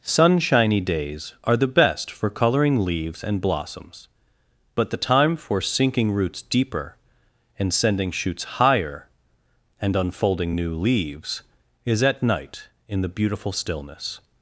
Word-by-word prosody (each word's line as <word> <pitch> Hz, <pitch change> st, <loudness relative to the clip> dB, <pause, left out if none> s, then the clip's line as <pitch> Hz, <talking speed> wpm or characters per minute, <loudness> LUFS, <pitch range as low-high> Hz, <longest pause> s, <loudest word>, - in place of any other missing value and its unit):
Sunshiny 160 Hz, -, +5 dB
days 75 Hz, -4 st, -5 dB
are 120 Hz, -, +4 dB
the 135 Hz, +3 st, +2 dB
best 130 Hz, -, +4 dB
for 105 Hz, -, -3 dB
coloring 130 Hz, +2 st, +3 dB
leaves 80 Hz, -2 st, -4 dB
and 100 Hz, -2 st, -3 dB
blossoms, -, -, -5 dB, 0.7 s
but -, -, 0 dB
the -, -, -3 dB
time 145 Hz, +6 st, +4 dB
for 105 Hz, -11 st, -3 dB
sinking 125 Hz, -2 st, +1 dB
roots 100 Hz, -3 st, -2 dB
deeper 130 Hz, +1 st, -2 dB, 0.6 s
and 95 Hz, -3 st, -1 dB
sending 100 Hz, -5 st, +2 dB
shoots -, -, -4 dB
higher -, -, +1 dB, 0.7 s
and 100 Hz, -1 st, -1 dB
unfolding 90 Hz, -2 st, -1 dB
new 85 Hz, -1 st, -3 dB
leaves 85 Hz, -, -2 dB, 0.4 s
is 115 Hz, +1 st, +1 dB
at 135 Hz, -1 st, +2 dB
night 95 Hz, -, -2 dB, 0.2 s
in 95 Hz, -2 st, -3 dB
the 95 Hz, -, -1 dB
beautiful 105 Hz, +2 st, -3 dB
stillness. 75 Hz, -7 st, -6 dB
100 Hz, 135 wpm, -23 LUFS, 90-125 Hz, 0.7 s, Sunshiny